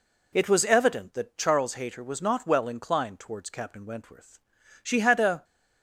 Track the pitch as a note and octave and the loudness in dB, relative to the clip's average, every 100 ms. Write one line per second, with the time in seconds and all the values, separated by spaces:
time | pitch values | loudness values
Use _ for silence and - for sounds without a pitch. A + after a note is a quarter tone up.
0 | _ _ _ F#3 F#3+ G3 G#3+ A#3 B3 C3+ | _ _ _ -2 2 2 6 4 4 -2
1 | F#2+ B2 A#2 - E3 D3+ B2+ C3+ B2 B2 | -8 -8 -8 -4 2 2 0 -6 -10 -10
2 | B2 C#3 F#3+ A#3+ E3 C#3+ A#2 A#2 - D#3+ | -10 -6 -4 -4 2 2 2 -10 -2 -2
3 | A#2 F#2 - G#2+ - - A2 G#2 G2+ A2+ | -2 -10 -12 -12 -10 -10 -10 -12 -12 -12
4 | - - - - _ _ _ - - B3 | -14 -20 -20 -20 _ _ _ -16 -2 2
5 | A3+ A#3 G#3+ E3+ _ _ _ _ | 4 4 2 0 _ _ _ _